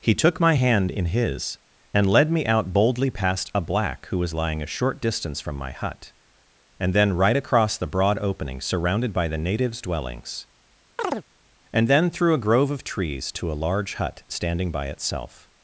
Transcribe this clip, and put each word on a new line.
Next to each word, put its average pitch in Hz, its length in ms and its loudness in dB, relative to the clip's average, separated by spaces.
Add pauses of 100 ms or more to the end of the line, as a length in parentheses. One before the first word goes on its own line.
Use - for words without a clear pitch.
He 113 140 4
took - 240 2
my 165 160 4
hand 120 380 2
in 90 160 -2
his 87 520 -2 (340)
and 101 160 4
led 143 220 6
me 165 140 0
out 107 280 0
boldly 120 380 2
past 92 420 -2
a 101 60 0
black 87 480 -2
who 95 100 -2
was 87 160 0
lying 80 300 -2
a 73 40 -6
short 131 340 -2
distance 104 400 -4
from 73 180 -8
my 67 160 -8
hut, - 400 -10 (680)
and 90 140 0
then 104 200 4
right 98 240 4
across 117 400 2
the 87 100 -4
broad 95 320 2
opening 78 400 -4
surrounded 92 540 -2
by 85 160 0
the 78 80 -2
natives' 113 440 -2
dwellings, 64 680 -6 (1300)
and 113 140 2
then 165 240 4
through 170 240 2
a 117 80 -4
grove 123 260 4
of 143 140 -6
trees 71 480 -4
to 82 200 -4
a 76 100 -4
large 98 340 -2
hut - 320 -4
standing 85 440 -2
by 71 160 -4
itself. - 600 -8 (140)